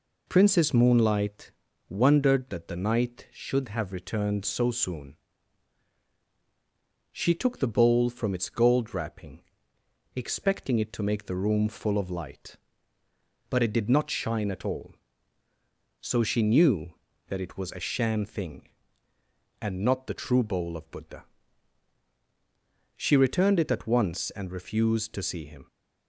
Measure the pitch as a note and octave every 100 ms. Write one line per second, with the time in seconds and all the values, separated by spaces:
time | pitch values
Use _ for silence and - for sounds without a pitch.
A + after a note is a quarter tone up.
0 | _ _ _ F3+ G3+ - D3+ A#2+ B2 B2
1 | A2 G#2 G#2 - - _ _ _ _ G2
2 | C3 D3 C#3 C3+ C3 F2 - F2+ G2+ A#2
3 | B2 - - - - C#3 B2 A2 G2 F#2
4 | - A2 G#2 G#2 F#2 - A#2+ A#2 - D#2+
5 | C#2 - _ _ _ _ _ _ _ _
6 | _ _ _ _ _ _ _ _ _ _
7 | _ - - E3 B3 - B2 A#2 A#2+ A#2+
8 | A#2+ - G#2 F#2 - - A#2+ B2 A2+ F#2
9 | D#2+ - D2+ C#2 _ _ _ _ _ _
10 | _ - - - - F#3+ - A#2 G#2+ -
11 | G2+ G#2+ - F#2 G2+ G#2+ G#2+ - A2 G2+
12 | F2+ F2 C#2+ - - - _ _ _ _
13 | _ _ _ _ _ B2+ A2+ A2 G#2 C#3
14 | - - A#2 A2+ G#2 F#2+ G#2 D#2 C#2+ -
15 | _ _ _ _ _ _ _ _ _ _
16 | - B2 A2+ A#2 G#2+ B2 E3+ F2+ D#2+ _
17 | _ _ _ F#2+ F2+ - F#2 F#2+ - -
18 | A2+ A2 G2+ - E2+ - _ _ _ _
19 | _ _ _ _ _ _ G#2 F#2 A2 C3
20 | - G2+ - B2 A2 F#2 E2+ E2 - D#2
21 | D2+ D2 - _ _ _ _ _ _ _
22 | _ _ _ _ _ _ _ _ _ _
23 | - C#3+ C3 - G3 F#3+ D#3 A#2 - A#2+
24 | F#2+ E2+ - - F#2+ F2+ - A2 A2 A2+
25 | - - F2+ E2+ D2+ D2 - _ _ _